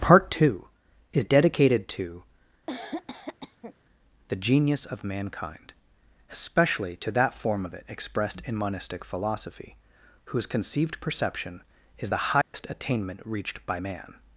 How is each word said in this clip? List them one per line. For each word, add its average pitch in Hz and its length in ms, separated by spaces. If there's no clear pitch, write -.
Part 185 300
two. 123 360
is 127 100
dedicated 135 640
to: 87 340
"The 101 80
genius 139 480
of - 180
mankind, 98 720
especially 98 680
to - 160
that 123 200
form 101 320
of 85 120
it - 120
expressed - 580
in 117 120
monistic 98 480
philosophy, - 720
whose - 240
conceived 147 520
perception - 600
is - 140
the 101 240
highest - 380
attainment 98 560
reached 107 400
by 90 160
man." 92 400